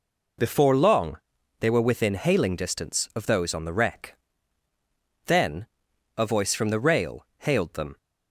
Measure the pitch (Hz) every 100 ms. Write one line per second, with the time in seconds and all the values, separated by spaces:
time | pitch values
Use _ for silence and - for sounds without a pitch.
0 | _ _ _ - 117 - 143 135 185 180
1 | 80 73 _ _ _ _ 113 120 117 117
2 | 107 95 170 190 104 87 90 - 82 -
3 | - 113 - 104 85 82 82 87 113 -
4 | - _ _ _ _ _ _ _ _ _
5 | _ _ - 175 101 76 110 _ _ _
6 | _ - 110 110 101 - 107 107 139 151
7 | 78 58 _ _ - 127 82 - 73 67
8 | _ _ _